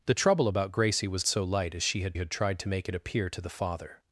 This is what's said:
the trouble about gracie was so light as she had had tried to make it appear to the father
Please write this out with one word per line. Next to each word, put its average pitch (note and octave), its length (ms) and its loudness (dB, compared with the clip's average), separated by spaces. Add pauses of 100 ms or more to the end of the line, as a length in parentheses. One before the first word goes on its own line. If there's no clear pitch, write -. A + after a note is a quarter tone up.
the C3 80 4
trouble E3 340 4
about G2 240 2
gracie G#2+ 360 2
was F#2 200 -2
so G#2 160 2
light F#2 320 0
as F2 80 -4
she F#2+ 200 -2
had F#2 140 -4
had F2+ 120 -2
tried G2 300 0
to G2+ 100 -4
make F#2+ 180 -2
it F#2 80 -4
appear F#2+ 340 -2
to - 120 -8
the F#2 80 -8
father F2 520 -6 (100)